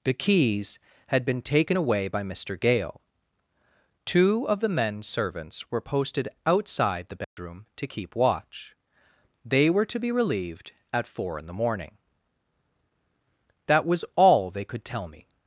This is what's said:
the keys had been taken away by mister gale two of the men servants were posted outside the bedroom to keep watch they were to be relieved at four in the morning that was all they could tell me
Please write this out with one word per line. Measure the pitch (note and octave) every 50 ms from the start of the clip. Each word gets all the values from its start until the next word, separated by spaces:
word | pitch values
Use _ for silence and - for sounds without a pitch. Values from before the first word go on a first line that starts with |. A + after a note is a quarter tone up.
| _
the | C3 C3
keys | - - - G3+ F#3 C#3 A#2 G#2 G2+ G2+ - - - _ _ _ _ _
had | _ - C3 B2
been | B2 B2+ B2+ -
taken | - D3 D3+ D#3+ - F#3
away | F#3 D#3+ B2 G#2+ G2+ G2
by | F#2+ - G2+ G2+
mister | F#2+ F2+ - - - G2
gale | - - A#2+ B2 A2+ F2+ D#2+ - - _ _ _ _ _ _ _ _ _ _ _ _ _ _ _ _ _ _ _ _ _
two | - - F3 F#3 G3 G#3+ A3+ C4+
of | - G#3+ G3
the | A3 G#3+
men | F#3 C#3 A#2 G#2+ G#2 G#2 G#2
servants | - - - G#2+ F#2 D2+ E2+ D#2 E2 - - - _
were | A#2+ A#2
posted | - - C#3+ C#3 C#3 - - C#3 B2 A2 _ _ _
outside | D#3+ F3 G#3 G#3 - - - B2 G2+ F#2 F2 F2+ _
the | F#2+
bedroom | F2+ G2 _ _ - F2+ E2+ E2+ F#2 A2 _ _
to | - D3
keep | C3+ - A#2 F#2 E2+ -
watch | A#2 B2 B2 F#2+ D#2 - _ - - - - _ _ _ _ _ _ _ _ _ _ _ _ _ _ _
they | A#2 B2+ C3+ D3 D#3+
were | F3 G3+ G#3+
to | - - A#3
be | A3+ A#3+ A#3+
relieved | B3 A#3+ F#3+ A#2+ G2 F2+ E2+ E2 E2 - - _ _ _ _ -
at | A#2+ A#2
four | - _ - G2+ F2+ D#2+
in | D2+ D2+
the | E2 F2 G2
morning | A#2 A#2+ A2 G2 D#2+ - _ _ _ _ _ _ _ _ _ _ _ _ _ _ _ _ _ _ _ _ _ _ _ _ _ _ _ _ _ _ _ _ _ _ _
that | - D3 D#3 -
was | E3 F3 E3+ - - _
all | - F#3 F#3+ D#3 A2 F#2+ F2+
they | F2 G2+ G2+
could | - - A2+ _
tell | - - A2+ F#2 E2
me | C#2+ - _ _ _ _ _